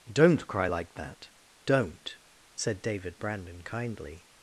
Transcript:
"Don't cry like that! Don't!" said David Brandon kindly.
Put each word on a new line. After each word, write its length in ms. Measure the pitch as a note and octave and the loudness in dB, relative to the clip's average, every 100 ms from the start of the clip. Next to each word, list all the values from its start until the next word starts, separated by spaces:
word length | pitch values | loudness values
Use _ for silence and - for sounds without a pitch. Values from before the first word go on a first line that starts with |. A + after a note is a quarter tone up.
| - | -2
"Don't 360 | G#2+ E3 D#3+ - | 6 8 8 2
cry 200 | G2+ F#2 | 0 0
like 280 | E2+ E2+ | 0 -4
that! 340 | - C3+ - - - - - - | -10 -12 -14 -20 -20 -20 -10 2
Don't!" 500 | C3+ F#2+ G2+ - - - - - - | 2 2 -6 -16 -16 -20 -20 -18 -6
said 260 | - G2+ | -4 -2
David 380 | A2+ G2+ F2+ - | -4 -4 -6 -6
Brandon 420 | G#2+ G#2+ E2+ F2 | -6 -6 -8 -14
kindly. 680 | - A2+ A#2+ G2 D2+ E2 - - | -8 -6 -6 -6 -12 -14 -20 -20